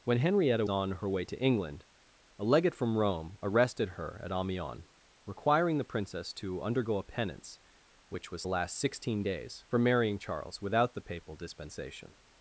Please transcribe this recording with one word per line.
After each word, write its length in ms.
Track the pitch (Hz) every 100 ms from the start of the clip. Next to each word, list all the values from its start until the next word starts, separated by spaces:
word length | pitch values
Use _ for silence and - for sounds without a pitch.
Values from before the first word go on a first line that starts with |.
When 140 | - 120
Henrietta 480 | 156 202 151 113 104
on 240 | 98 95
her 160 | 92 101
way 160 | 95
to 140 | 90 -
England, 460 | 131 117 82 76 - _ _ _ _ -
a 40 |
legate 300 | 107 147 175
from 240 | - 120 110
Rome 400 | 104 87 80 98
arrested 500 | 104 110 127 - 101
her 300 | 90 95 -
at 80 | 90
Amiens, 540 | 92 95 92 76 60 - _ _ _ -
requiring 520 | - 151 151 175 151
the 60 |
princess 480 | 127 113 98 87 85
to 260 | - 98 92
undergo 380 | 92 120 113 101
a 60 |
penance, 560 | - - 104 71 - - _ _ _ _ _
which 240 | 92 -
was 120 | 87 92
last 320 | 90 87 -
sixteen 440 | 139 - - 107
days, 420 | 98 85 58 - -
for 80 | 120
marrying 400 | 120 123 110 101
Charles 460 | - 80 - -
without 320 | 98 110 123
the 60 | -
papal 340 | - 85 -
dispensation. 760 | 78 85 - 76 - 67 - 50 - _ _